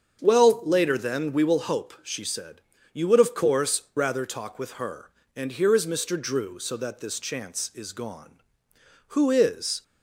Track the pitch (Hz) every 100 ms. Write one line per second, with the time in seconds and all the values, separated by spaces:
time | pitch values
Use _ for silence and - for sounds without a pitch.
0 | _ _ 190 233 233 226 156 180 165 131
1 | 120 135 156 139 156 160 - 131 - -
2 | - - 104 - 85 - _ _ _ 151
3 | 175 240 233 - 165 135 143 - _ 143
4 | 139 131 127 131 107 - 127 - 120 78
5 | - _ _ - 131 123 190 220 165 165
6 | - 175 120 135 98 90 - 120 120 110
7 | 110 - - 135 98 - - 127 101 101
8 | 117 85 76 _ _ _ _ _ _ _
9 | _ 294 277 262 190 85 - - _ _